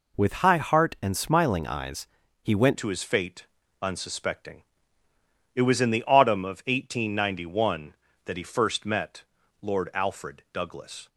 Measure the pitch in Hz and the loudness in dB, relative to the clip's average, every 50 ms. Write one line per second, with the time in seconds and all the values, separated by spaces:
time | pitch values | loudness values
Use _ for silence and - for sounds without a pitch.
0 | _ _ _ - 101 101 - - - 185 180 160 131 - - 156 165 160 - _ | _ _ _ 0 0 0 2 2 4 4 4 4 2 2 4 4 4 2 -2 _
1 | - 98 95 - - - 151 170 170 135 98 85 76 57 64 71 67 67 - - | -4 -4 -2 -4 0 2 4 4 4 4 2 0 -2 -4 -6 -6 -6 -8 -10 -12
2 | - _ _ _ _ _ _ _ _ - 107 98 117 139 - - - 107 95 - | -14 _ _ _ _ _ _ _ _ 0 2 4 4 4 4 2 -4 -6 -4 -6
3 | - - - 107 90 90 _ - - _ _ _ _ _ _ _ 95 95 90 - | -4 0 0 0 0 -2 _ -18 -20 _ _ _ _ _ _ _ -6 -6 -4 -6
4 | - 85 - - - 92 - _ _ 78 78 73 _ _ _ _ _ _ _ _ | -8 -10 -10 -6 -6 -6 -6 _ _ -18 -18 -18 _ _ _ _ _ _ _ _
5 | _ _ _ _ _ _ _ _ _ _ _ 127 127 123 127 117 127 117 113 113 | _ _ _ _ _ _ _ _ _ _ _ 0 2 2 4 4 2 2 2 0
6 | - - 135 135 120 117 107 98 92 95 95 - _ 131 127 131 135 _ - 123 | 2 6 6 6 8 6 2 0 -2 -8 -10 -8 _ -4 -4 -4 -4 _ -6 -4
7 | 113 107 101 104 104 101 98 85 85 82 87 107 113 104 90 78 76 69 - _ | -4 -2 -2 -2 -2 -2 -2 -6 -8 -6 -2 0 0 0 -2 -4 -8 -14 -20 _
8 | _ _ _ _ _ - 92 90 85 - - 127 113 98 - - - 104 107 101 | _ _ _ _ _ -8 -8 -8 -8 -6 0 0 0 0 0 -6 -4 -2 -2 -2
9 | 82 - - - _ _ _ _ _ _ _ _ - 104 101 95 90 - - 95 | -2 -6 -12 -20 _ _ _ _ _ _ _ _ -6 -2 -2 -2 -2 -2 -4 -2
10 | 95 101 - - - 71 71 - _ _ - 95 90 82 - 71 - - - - | -2 -2 -4 -6 -14 -14 -14 -16 _ _ -6 -6 -6 -6 -8 -16 -16 -14 -16 -16
11 | - _ _ | -18 _ _